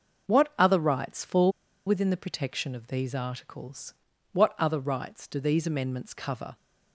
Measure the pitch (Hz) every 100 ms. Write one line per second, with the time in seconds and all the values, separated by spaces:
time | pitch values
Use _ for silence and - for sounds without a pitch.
0 | _ _ - 233 302 - 180 185 156 131
1 | - - - 180 180 - _ _ 190 190
2 | 196 180 170 - 135 - 139 123 110 131
3 | 131 135 127 127 - 139 127 143 - _
4 | _ _ _ 175 214 - 160 151 135 131
5 | - - - 143 143 160 160 147 131 127
6 | - - - 123 - - _ _ _